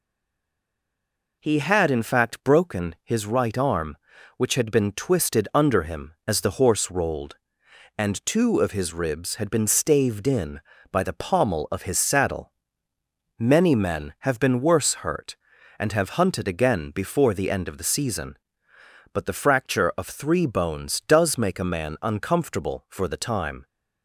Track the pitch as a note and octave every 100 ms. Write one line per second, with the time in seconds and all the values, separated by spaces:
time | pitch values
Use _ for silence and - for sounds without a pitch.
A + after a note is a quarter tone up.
0 | _ _ _ _ _ _ _ _ _ _
1 | _ _ _ _ D#3 D3+ C#3+ G#3 E3+ B2
2 | A2 B2 A#2 - - D3+ F3+ F#2+ F2 -
3 | _ A#2 G#2 B2 A#2 B2 C#3 F#2+ D#2 C#2+
4 | _ - - _ B2+ - A2 A2+ G2+ -
5 | - F3+ - A#2 G2+ C#3+ D3+ G#2+ D#2+ D#2
6 | C#2+ _ - G#2 G#2+ - B2+ G#2 - F2+
7 | E2 D2+ C#2+ - _ _ _ - - -
8 | G#2 F#2+ - A3 A#3+ G3 F#2+ G2 E2+ E2
9 | E2 D2+ E2+ - G#2 A#2 G#2+ - - D3
10 | C3 G#2 A#2 B2+ D2+ C#2+ _ - _ F#2+
11 | F#2 - - F#3 B2+ D#2+ - - - E2+
12 | - C#3+ A#2+ C#2+ - _ _ _ _ _
13 | _ _ _ _ A#2 D3+ F3+ B2 F#2+ D#2
14 | D2 - C3+ B2 C3+ B2 D3 E3 - -
15 | F2+ - - - _ _ - _ G#2 G#2+
16 | F#2+ - F#3 F3 G2+ F2+ B2+ G2 D2 F#2
17 | F#2+ - C3 F#2+ F#2+ F#2+ E2+ D2+ - -
18 | C#3 F2+ C2+ C#2+ _ _ _ _ - -
19 | _ G2+ F#2+ - C#3+ C3+ - A2 F2 -
20 | F2+ - C#3 F3+ D#3 F#2+ E2+ D2 C#2+ -
21 | - D#3 E3+ - G#2 - F#2 E2+ D2+ D#2
22 | A2+ G#2+ - E3+ - G2 D2+ C2+ _ -
23 | F2+ D#2 - G#2+ D#2 C2 - _ _ _